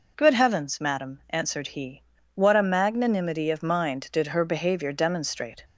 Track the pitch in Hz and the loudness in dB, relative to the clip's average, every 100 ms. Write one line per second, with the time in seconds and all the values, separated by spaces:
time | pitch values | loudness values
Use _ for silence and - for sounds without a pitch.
0 | _ - 302 240 254 190 143 - 151 139 | _ 4 4 6 4 2 -4 -4 -2 -2
1 | 135 135 - 165 156 151 139 151 131 135 | -6 -12 -6 -4 -4 -6 -8 -8 -10 -12
2 | _ _ _ - 196 208 196 185 202 233 | _ _ _ 2 4 6 4 2 0 0
3 | 240 202 175 160 156 156 165 175 160 135 | 0 0 -2 -2 -2 -2 -2 0 0 -4
4 | - 160 147 170 165 156 175 185 143 143 | -4 -2 0 -2 -2 -2 -2 -2 -4 -2
5 | 165 175 143 - 120 107 - | 0 0 -4 -8 -10 -12 -20